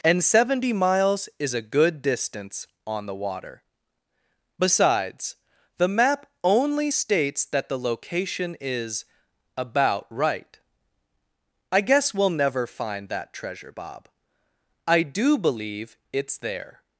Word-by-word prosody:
And 175 Hz, +2 st, +5 dB
seventy 245 Hz, -, +5 dB
miles 195 Hz, 0 st, +2 dB
is 145 Hz, -3 st, -2 dB
a 120 Hz, -, -1 dB
good 150 Hz, +7 st, +2 dB
distance 105 Hz, -7 st, -3 dB, 0.2 s
on 105 Hz, -1 st, -5 dB
the 100 Hz, -1 st, -7 dB
water. 95 Hz, -2 st, -8 dB, 0.9 s
Besides, 185 Hz, 0 st, +3 dB, 0.4 s
the 180 Hz, -, +4 dB
map 260 Hz, +8 st, +2 dB, 0.2 s
only 290 Hz, +10 st, +3 dB
states 190 Hz, -, +1 dB
that 140 Hz, -1 st, -2 dB
the 135 Hz, -, -3 dB
location 170 Hz, +8 st, -3 dB
is 120 Hz, -5 st, -4 dB, 0.5 s
'about' 130 Hz, -4 st, +1 dB
right. -, -, -2 dB, 1.1 s
I 190 Hz, -, +6 dB
guess 275 Hz, +2 st, +4 dB
we'll 195 Hz, -1 st, +3 dB
never 140 Hz, -6 st, 0 dB
find 100 Hz, -4 st, -7 dB
that -, -, -6 dB
treasure, -, -, -10 dB
Bob. -, -, -13 dB, 0.8 s
I 165 Hz, 0 st, +5 dB
do 235 Hz, -, +2 dB
believe 110 Hz, -, -3 dB, 0.2 s
it's 140 Hz, +1 st, -3 dB
there." -, -, -8 dB
160 Hz, 120 wpm, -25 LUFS, 120-200 Hz, 1.1 s, I